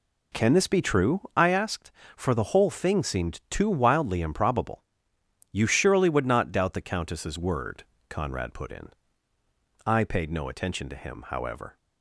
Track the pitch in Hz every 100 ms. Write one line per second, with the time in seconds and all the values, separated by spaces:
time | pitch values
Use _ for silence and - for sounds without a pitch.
0 | _ _ _ - 113 170 - 190 - 101
1 | 98 190 - - 170 185 214 - - _
2 | - - - 113 104 190 196 - 175 202
3 | - 98 85 - _ - 208 165 120 147
4 | 131 90 80 76 107 120 73 - _ _
5 | _ _ _ _ _ 95 110 - 202 196
6 | 185 147 131 120 82 98 92 92 - 92
7 | 85 82 82 78 87 76 55 - - _
8 | _ - 73 64 60 - 76 50 50 _
9 | _ _ _ _ _ _ _ _ - 113
10 | 107 98 78 80 67 - 92 - 67 69
11 | - 57 - 64 62 57 - _ _ _